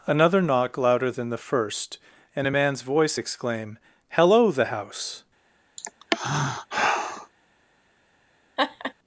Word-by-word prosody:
Another 165 +6 +5
knock 130 -5 +1
louder 125 -1 +2
than 120 -1 -7
the 115 - -4
first, - - -3 0.4
and 140 -1 -1
a 135 - +1
man's 140 -2 +1
voice 155 +4 +1
exclaim: 110 -3 -6 0.3
"Hello 210 +6 +6
the - - +1
house!" - - -7
135 Hz, 95 wpm, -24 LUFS, 125-160 Hz, 0.4 s, Hello